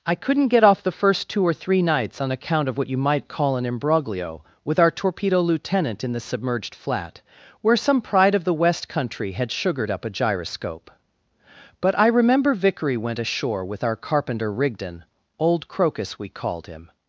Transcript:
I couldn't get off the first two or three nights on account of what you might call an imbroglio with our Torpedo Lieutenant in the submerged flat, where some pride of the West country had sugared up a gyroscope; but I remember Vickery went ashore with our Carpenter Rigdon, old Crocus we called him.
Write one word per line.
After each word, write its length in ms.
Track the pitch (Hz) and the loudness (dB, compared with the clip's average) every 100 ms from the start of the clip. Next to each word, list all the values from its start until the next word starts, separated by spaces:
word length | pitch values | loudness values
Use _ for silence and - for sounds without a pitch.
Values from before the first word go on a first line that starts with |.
I 120 | - | -2
couldn't 320 | 175 - 277 269 | -2 0 2 4
get 160 | 240 | 6
off 200 | 214 196 | 6 6
the 140 | 190 - | -2 0
first 320 | 196 196 - | 2 2 -2
two 180 | 202 180 | 0 0
or 60 | |
three 300 | 156 - 190 | 0 0 2
nights 400 | 175 147 107 - | 2 0 -2 -4
on 100 | 135 | -4
account 380 | 131 - 160 139 | -4 -2 0 0
of 80 | 120 | -2
what 100 | 131 | -4
you 80 | 131 | 0
might 320 | 139 147 - | 0 0 -4
call 300 | - 143 131 | -2 0 0
an 80 | 123 | -2
imbroglio 760 | 120 143 160 127 95 87 80 _ _ | -4 0 0 0 -6 -6 -10 _ _
with 160 | - 156 | -4 2
our 100 | 165 | 2
Torpedo 520 | - 190 - 196 180 | 2 -4 -2 0 2
Lieutenant 640 | 170 165 - 190 143 101 | 2 -2 0 0 0 -2
in 100 | 123 | -4
the 80 | 120 | -6
submerged 520 | - 117 127 120 - | -6 -6 -2 -4 -6
flat, 460 | - - 113 85 - _ - - _ | -10 -4 -4 -4 -14 _ -20 -20 _
where 160 | 214 233 | 2 2
some 240 | - 269 | 2 0
pride 340 | - 190 196 | 2 4 4
of 100 | 196 165 | 4 0
the 80 | |
West 340 | 156 170 170 - | 2 2 0 -4
country 440 | 160 123 - 101 | -4 -4 -4 -6
had 200 | 92 123 | -4 -4
sugared 380 | - 190 139 107 | -2 -2 -2 -2
up 160 | 95 110 | -4 -6
a 40 | |
gyroscope; 800 | 98 117 95 80 - 98 82 - _ _ _ _ _ _ - - _ | -2 -2 -2 -6 -8 -8 -8 -16 _ _ _ _ _ _ -20 -20 _
but 160 | 185 190 | 0 4
I 80 | 220 | 4
remember 480 | 233 233 269 285 | 6 4 4 2
Vickery 420 | 208 190 - 147 123 | 2 0 0 -2 -2
went 220 | 117 117 | -2 -4
ashore 440 | 113 - 131 101 | -4 -4 -2 -2
with 220 | 92 104 | -4 -4
our 120 | 120 110 | -2 -4
Carpenter 540 | - 151 139 113 107 | 0 -2 0 -4 -4
Rigdon, 540 | 104 139 107 92 85 - _ _ _ | -2 -2 -2 -10 -10 -18 _ _ _
old 300 | 160 170 - | 0 0 -4
Crocus 500 | - 170 131 95 - | 0 0 0 -8 -8
we 120 | 101 | -12
called 360 | - 113 87 85 | -6 -6 -6 -10
him. 240 | 80 82 _ | -16 -18 _